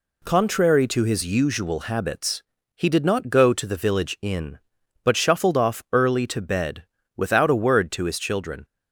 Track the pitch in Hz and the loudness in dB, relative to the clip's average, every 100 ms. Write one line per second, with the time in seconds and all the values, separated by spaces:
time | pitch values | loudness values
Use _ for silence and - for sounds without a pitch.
0 | _ _ - 175 214 - 170 151 131 123 | _ _ 0 0 2 2 4 4 2 0
1 | 113 104 87 107 143 117 87 78 - 113 | 0 0 0 0 0 -2 -4 -4 -4 -4
2 | 82 71 - - _ _ _ _ 175 160 | -4 -6 -8 -8 _ _ _ _ 0 2
3 | 151 226 123 127 127 120 101 98 107 98 | 2 -2 2 4 4 4 -4 -2 0 0
4 | 85 - 101 92 76 73 _ _ _ _ | -2 -6 -6 -4 -6 -12 _ _ _ _
5 | - 123 - 170 190 143 117 113 _ 123 | -2 0 0 2 2 2 0 -2 _ 0
6 | 127 127 123 - 90 95 78 78 _ _ | 2 0 -4 -6 -4 -4 -4 -8 _ _
7 | _ - 95 110 156 123 117 123 85 - | _ -6 0 2 2 2 2 2 0 -4
8 | 87 - - 101 82 73 76 _ _ | -4 -4 -6 -6 -6 -14 -16 _ _